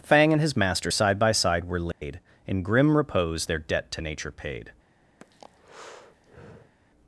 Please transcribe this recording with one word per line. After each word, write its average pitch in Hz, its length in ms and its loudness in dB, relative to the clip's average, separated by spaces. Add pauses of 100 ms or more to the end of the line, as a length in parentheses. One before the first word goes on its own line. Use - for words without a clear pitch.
Fang 151 320 6
and 151 80 2
his 151 160 -2
master 92 340 0
side 101 300 2
by 110 120 4
side 87 340 0
were 87 140 -4
laid 85 400 -8 (280)
In 95 160 -2
grim 131 320 2
repose 87 520 -2
their 82 120 -2
debt 78 320 -4
to - 100 -10
nature 78 320 -8
paid. 64 420 -12 (2250)